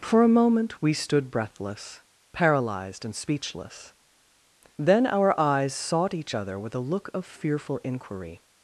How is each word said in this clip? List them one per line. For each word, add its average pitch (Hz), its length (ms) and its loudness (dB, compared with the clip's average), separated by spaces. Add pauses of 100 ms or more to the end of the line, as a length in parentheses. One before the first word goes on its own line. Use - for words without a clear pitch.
For 226 220 6
a 233 140 8
moment 233 440 2
we 156 120 2
stood 143 380 0
breathless, 104 680 -6 (320)
paralyzed 113 720 0
and 110 100 -8
speechless. - 800 -8 (840)
Then 196 300 4
our 196 320 2
eyes 139 340 2
sought 175 400 -2
each 160 220 -6
other 98 240 -4
with 110 160 -8
a 127 120 -4
look 180 280 -4
of 185 120 -6
fearful 147 580 -6
inquiry. 95 580 -10 (220)